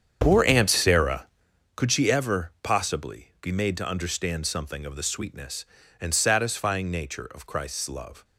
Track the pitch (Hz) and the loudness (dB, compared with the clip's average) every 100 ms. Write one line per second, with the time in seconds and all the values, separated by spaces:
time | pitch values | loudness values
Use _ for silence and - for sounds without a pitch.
0 | _ _ 147 208 - 127 101 - 95 85 | _ _ 6 6 6 6 4 4 4 4
1 | 69 67 - _ _ _ _ - 127 147 | 4 -2 -8 _ _ _ _ -4 0 2
2 | 110 135 123 95 82 _ - 104 95 78 | 4 2 0 -2 -2 _ 0 0 0 -6
3 | 64 53 - _ 90 95 104 90 85 90 | -6 -14 -20 _ -4 0 0 -2 -4 -4
4 | 82 - 90 82 78 - 76 73 73 71 | -4 -4 -2 -2 -4 -4 -6 -8 -8 -6
5 | - - 85 71 67 - - _ _ _ | -6 -4 -8 -10 -12 -12 -12 _ _ _
6 | 82 - 117 110 117 - 104 98 92 87 | -2 2 4 4 2 -2 -2 -2 -2 -4
7 | 71 - 60 71 - 80 67 - - 67 | -4 -10 -12 -16 -8 -8 -6 -8 -6 -8
8 | 58 - _ | -12 -18 _